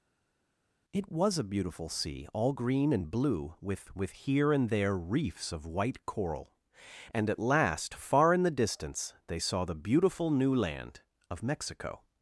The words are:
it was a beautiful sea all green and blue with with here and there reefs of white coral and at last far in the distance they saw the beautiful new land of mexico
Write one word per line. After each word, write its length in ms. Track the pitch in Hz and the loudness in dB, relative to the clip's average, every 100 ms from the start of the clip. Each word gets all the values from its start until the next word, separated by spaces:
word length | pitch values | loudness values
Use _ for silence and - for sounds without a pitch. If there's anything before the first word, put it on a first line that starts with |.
| _ _ _ _ _ _ _ _ _ | _ _ _ _ _ _ _ _ _
it 180 | 202 190 | -6 -4
was 260 | 160 202 170 | 2 2 2
a 60 | |
beautiful 460 | 101 98 90 - 80 | 0 0 -2 -4 -8
sea 400 | - 82 67 69 | -6 -6 -6 -6
all 200 | 107 123 | 0 0
green 400 | 139 123 135 147 | 0 0 2 4
and 180 | 117 80 | 2 0
blue 460 | 113 143 90 71 - | 0 0 0 -4 -8
with 340 | 92 98 - 95 | -6 -6 -6 -6
with 160 | 98 | -6
here 400 | - - 139 147 | -4 0 2 4
and 180 | 147 120 | 2 2
there 260 | 107 98 95 | 2 2 0
reefs 560 | 85 135 135 - - | 0 -2 -2 -6 -8
of 140 | 82 80 | -8 -4
white 400 | 85 113 - - | -2 -2 -2 -8
coral 480 | - 90 69 - _ _ - - - - | -4 -2 -4 -8 _ _ -20 -20 -18 -6
and 200 | 117 107 | 0 0
at 100 | - | 0
last 560 | 113 147 113 78 - | 2 4 4 0 -6
far 400 | - - 135 160 | -12 2 6 6
in 80 | 180 | 6
the 80 | 180 | 2
distance 640 | 131 107 - 76 67 - - - | 2 0 0 -8 -8 -10 -14 -8
they 100 | 85 | -4
saw 260 | - 98 | -2 -2
the 120 | 87 80 | -2 -4
beautiful 540 | 87 147 185 - 165 | 2 4 4 0 0
new 220 | 139 135 | 2 4
land 480 | 131 90 69 60 - _ _ _ | 2 0 -4 -10 -16 _ _ _
of 100 | 92 | -6
mexico 640 | 117 151 - - - - _ _ | -4 -4 -8 -8 -10 -10 _ _